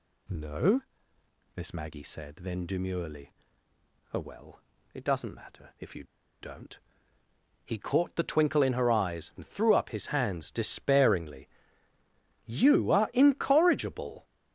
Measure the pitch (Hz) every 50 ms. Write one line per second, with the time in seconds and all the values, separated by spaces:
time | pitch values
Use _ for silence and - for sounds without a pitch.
0 | _ _ _ _ _ - 90 78 76 76 73 78 120 175 233 269 _ _ _ _
1 | _ _ _ _ _ _ _ _ _ _ _ 92 85 - - 82 78 78 - 73
2 | 71 - - 82 73 73 73 - 87 90 90 90 87 85 98 92 92 92 92 90
3 | 85 78 76 73 71 - _ _ _ _ _ _ _ _ _ _ _ _ _ _
4 | _ _ - 98 78 71 62 57 69 78 - - _ _ _ _ _ _ _ -
5 | - 139 139 - - 104 - - - - - - - - _ _ 90 - - 73
6 | 71 _ _ _ _ _ _ _ - 71 69 73 - - - - _ _ _ _
7 | _ _ _ _ _ _ _ _ _ _ _ _ _ - 117 107 - - - 160
8 | 170 - _ - - - - 156 156 139 - 151 139 131 123 123 127 120 117 107
9 | 95 90 85 85 85 - _ - 80 - - - 220 226 196 123 - - - 104
10 | - - 151 143 127 107 92 85 80 - _ 117 110 - - - - - 139 139
11 | 135 120 101 87 85 76 71 67 65 _ _ _ _ _ _ _ _ _ _ _
12 | _ _ _ _ _ _ _ _ _ - 113 135 214 294 277 147 104 101 139 190
13 | 214 - - 247 277 285 269 - - - 277 302 349 359 294 - - 98 - -
14 | 73 71 58 - _ _ _ _ _ _